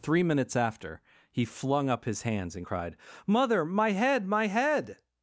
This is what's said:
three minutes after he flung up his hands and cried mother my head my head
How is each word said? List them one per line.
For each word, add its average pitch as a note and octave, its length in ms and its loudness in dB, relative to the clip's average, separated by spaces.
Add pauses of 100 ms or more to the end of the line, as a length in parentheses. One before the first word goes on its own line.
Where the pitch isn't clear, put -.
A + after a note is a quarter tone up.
three E3+ 220 4
minutes C#3+ 320 2
after A2 460 -2 (300)
he A#2+ 140 0
flung C3+ 440 0
up A#2 160 0
his G#2+ 180 -4
hands G2 320 -2
and F2 100 -8
cried F2 340 -6 (300)
mother A3 380 2
my G#3 260 2
head A#3 340 0
my G#3 220 0
head A3+ 500 -2 (260)